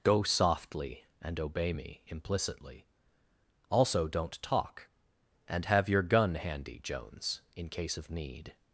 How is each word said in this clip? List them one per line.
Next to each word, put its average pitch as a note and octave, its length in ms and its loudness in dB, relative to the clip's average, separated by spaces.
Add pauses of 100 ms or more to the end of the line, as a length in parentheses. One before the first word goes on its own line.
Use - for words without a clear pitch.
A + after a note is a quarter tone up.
"Go G#2 200 6
softly D#2+ 800 0 (160)
and F2 180 -6
obey E2 340 -2
me - 360 -10
implicitly. - 760 -6 (840)
Also G2 380 4
don't E2 340 -4
talk, - 480 -2 (580)
and F2 180 -4
have G2+ 240 4
your G2 120 4
gun F#2+ 340 4
handy, D2 440 -6
Jones, - 640 -8 (140)
in E2+ 140 -8
case - 280 -6
of D#2 120 -12
need." D2 460 -8 (180)